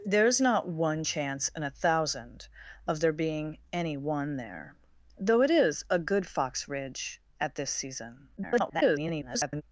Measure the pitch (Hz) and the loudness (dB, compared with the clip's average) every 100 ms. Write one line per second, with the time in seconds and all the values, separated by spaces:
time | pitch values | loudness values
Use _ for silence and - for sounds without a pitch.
0 | 202 208 226 254 262 214 - 160 160 156 | 4 4 6 6 4 4 0 0 2 2
1 | 156 156 139 139 - - 147 - 175 160 | -2 -2 -2 -2 -4 -4 -6 0 2 2
2 | 151 127 120 - - - - - - 156 | 0 -4 -10 -16 -18 -20 -20 -10 -4 2
3 | 160 156 160 156 156 156 - 175 170 143 | 2 2 -2 -2 -6 -10 -8 -4 -4 -4
4 | 147 147 143 139 113 85 78 - _ _ | -2 -2 -2 -4 -6 -10 -14 -20 _ _
5 | - - 202 233 277 330 180 143 - 180 | -20 -4 2 4 6 6 4 0 -2 -2
6 | 156 202 185 - 131 - - 139 135 127 | 2 0 0 -2 -2 -4 -8 -8 -6 -8
7 | - - _ _ 156 - 139 - 135 131 | -10 -12 _ _ -4 -4 -6 -6 -8 -10
8 | 113 127 139 - 190 240 185 156 262 147 | -12 -16 -20 -10 -2 0 0 2 2 2
9 | 160 - - - 143 147 - | 0 -4 -4 -4 -2 -4 -8